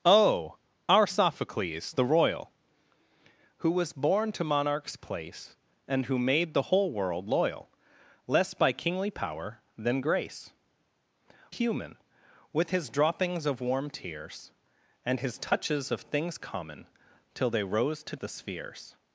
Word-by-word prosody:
Oh, 180 Hz, -, +7 dB, 0.3 s
our -, -, +9 dB
Sophocles, 80 Hz, -2 st, 0 dB
the 130 Hz, -, +3 dB
royal, 160 Hz, +5 st, +3 dB, 1.1 s
Who 165 Hz, -, +1 dB
was 175 Hz, -1 st, 0 dB
born 195 Hz, +11 st, +2 dB
to 180 Hz, -, -3 dB
monarch's 145 Hz, -1 st, 0 dB
place, -, -, -9 dB, 0.3 s
And 130 Hz, -2 st, 0 dB
who 130 Hz, -1 st, +1 dB
made 145 Hz, +6 st, +2 dB
the 140 Hz, -, +4 dB
whole 190 Hz, +2 st, +3 dB
world 95 Hz, -4 st, -3 dB
loyal, -, -, 0 dB, 0.6 s
Less -, -, +2 dB
by -, -, +5 dB
kingly 190 Hz, +4 st, -2 dB
power 115 Hz, -, -6 dB, 0.2 s
than 120 Hz, +4 st, 0 dB
grace. 150 Hz, -, -2 dB, 1.0 s
"Human, 235 Hz, -2 st, -2 dB, 0.6 s
With 165 Hz, +3 st, 0 dB
his 175 Hz, -9 st, 0 dB
droppings 165 Hz, +3 st, +1 dB
of 140 Hz, -4 st, 0 dB
warm 130 Hz, +3 st, -1 dB
tears, 80 Hz, -, -10 dB, 0.5 s
And 130 Hz, 0 st, 0 dB
his 125 Hz, -3 st, -4 dB
touches 145 Hz, -3 st, -1 dB
of -, -, -1 dB
things 160 Hz, +3 st, -2 dB
common 80 Hz, -7 st, -9 dB, 0.5 s
Till 125 Hz, -2 st, 0 dB
they 110 Hz, -3 st, +1 dB
rose 120 Hz, +10 st, 0 dB
to -, -, -8 dB
the -, -, -7 dB
spheres! -, -, -9 dB
145 Hz, 135 wpm, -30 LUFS, 120-170 Hz, 1.1 s, our